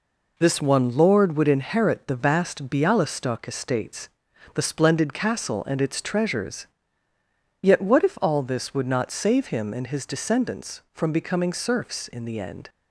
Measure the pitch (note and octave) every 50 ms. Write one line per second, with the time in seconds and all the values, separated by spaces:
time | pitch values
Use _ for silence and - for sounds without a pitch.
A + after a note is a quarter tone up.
0 | _ _ _ _ _ _ _ _ E3 E3+ - - D3+ C#3 C#3 C3+ B2+ B2 A#2 C#3
1 | D#3+ F#3 G3+ G#3 G3+ F3+ D3+ D3+ D#3 D3 C#3+ C#3 C3 - - A3 A3+ F3 B2 -
2 | _ - C3+ A#2+ C3+ C#3+ D3 E3+ F3 - - - C#3+ B2 - C3+ D3 F3 A#3 A3
3 | D#3 - - - - C3+ A#2 - - - - - - - C3 A2 F#2 D#2+ - -
4 | - - _ _ _ _ _ _ - - _ - - - - - D#3+ D#3+ E3 D#3+
5 | D#3+ C#3+ - - - G#3+ A#3 A3 - - A2+ G2 - - C3+ C3 C#3 C3 - -
6 | - - - G#3 A3+ G#3 - A2+ F#2 D2 - - - _ _ _ _ _ _ _
7 | _ _ _ _ _ _ _ _ _ _ _ _ - F#3+ F#3+ - G3+ F#3 A#3+ D4+
8 | F#4+ F#4+ - - - E3 D3+ D3 C3+ B2 C3 A#2+ - - - C#3+ B2+ B2+ C3 B2+
9 | B2+ - - - - G3+ A#3+ C4+ C4 - D3+ A#2 G#2+ G#2 G#2 B2 B2+ A#2+ C#3+ C#3+
10 | - - C#3+ - - - A3 B3+ A#3+ C#3+ G2 C#2+ - - - - _ _ _ -
11 | E3+ D#3+ D3+ D#3+ D#3 - F#3+ F3 F3+ F3+ E3+ - - - B3 A#3 A#2+ - - -
12 | - - - A#2+ A#2 A#2 A2+ G#2+ G2 F#2 F2+ F#2 - - _ _ _ _